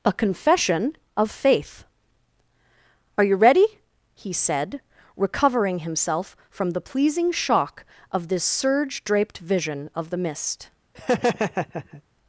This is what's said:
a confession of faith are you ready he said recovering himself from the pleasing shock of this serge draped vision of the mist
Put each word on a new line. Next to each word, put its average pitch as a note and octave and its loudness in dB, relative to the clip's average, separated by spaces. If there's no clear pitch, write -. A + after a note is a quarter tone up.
a G3+ 4
confession G#3 0
of G#3+ 0
faith - 0
are G3+ 4
you G3 4
ready C4+ 6
he - -10
said E3+ -4
recovering G3+ 0
himself E3 -4
from F3+ -4
the F3 -2
pleasing D#4 0
shock F#3+ -2
of F3 -4
this F3+ -2
serge C#4 -2
draped G#3 -2
vision D#3+ -4
of E3 -6
the F3+ -4
mist - -6